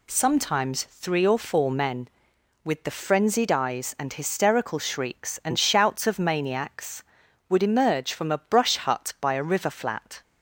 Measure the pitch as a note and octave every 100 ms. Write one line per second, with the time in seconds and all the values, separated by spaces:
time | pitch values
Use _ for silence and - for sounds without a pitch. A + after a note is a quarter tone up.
0 | - - C4 D4 - C#3+ C3 C3 - -
1 | - F3 F#3 A3+ - E3 C#3 C3 C#3 B2
2 | B2 _ _ _ _ _ D#3 D#3 - -
3 | - G3 G#3+ A3 A3+ D3 C3 B2+ - -
4 | C#3 - D3 - G3+ A#3 - D3+ - -
5 | B2+ - - - D#3+ E3 - G3+ G#3 -
6 | A3 G3 F3 D#3 C#3 B2+ D3 - - -
7 | _ _ _ _ _ F#3 G3+ A3+ C4 C#3+
8 | C3 - D#3+ D3+ _ A3+ A#3+ - - A#2
9 | - - C#3 C3+ D3+ F#3 D#3 - B2+ A2
10 | _ - _ _